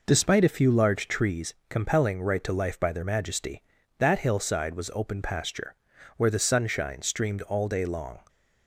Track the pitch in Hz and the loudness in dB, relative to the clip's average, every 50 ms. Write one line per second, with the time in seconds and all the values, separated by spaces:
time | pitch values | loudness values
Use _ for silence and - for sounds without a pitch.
0 | _ - 143 - - - 180 214 180 165 - - 135 131 120 113 107 104 101 - | _ 2 2 2 4 4 4 6 4 4 4 4 4 4 6 6 4 4 2 0
1 | - _ - - 120 104 87 82 82 - - _ _ _ - 113 104 - - 160 | -2 _ -2 0 0 0 0 -4 -8 -10 -12 _ _ _ -4 -4 -2 2 2 2
2 | 139 107 95 92 92 101 98 90 - - 95 92 95 90 - _ - 85 82 85 | 2 2 0 -2 -2 0 0 0 -2 -2 -2 -2 -2 -4 -2 _ -2 -2 -2 -2
3 | 85 95 104 110 92 92 92 - - 69 69 - _ _ _ _ _ _ _ _ | -4 -2 -2 -2 -4 -4 -8 -6 -8 -8 -12 -12 _ _ _ _ _ _ _ _
4 | 127 143 190 196 - 131 104 98 - - 104 80 76 80 82 90 87 - - 107 | 2 2 2 2 2 0 0 0 0 -2 -2 -2 -2 -4 -6 -6 -8 -6 -6 -6
5 | 107 - 104 98 95 - 98 82 - - - - - - - _ _ _ _ _ | -4 -4 -6 -6 -4 -4 -6 -6 -6 -8 -8 -8 -12 -12 -14 _ _ _ _ _
6 | - - _ - 113 113 104 104 - - 135 120 117 110 - - 78 69 67 64 | -20 -20 _ 2 2 2 2 2 0 2 2 2 0 0 -2 -4 -4 -6 -6 -6
7 | - - - - 113 104 101 98 - - 101 104 104 104 98 92 92 87 85 82 | -6 -6 -2 -2 -2 -2 -2 -6 -6 -4 -2 -2 -2 0 0 -2 0 -2 -2 -4
8 | 73 64 58 - _ _ _ _ _ _ _ _ _ | -6 -10 -12 -16 _ _ _ _ _ _ _ _ _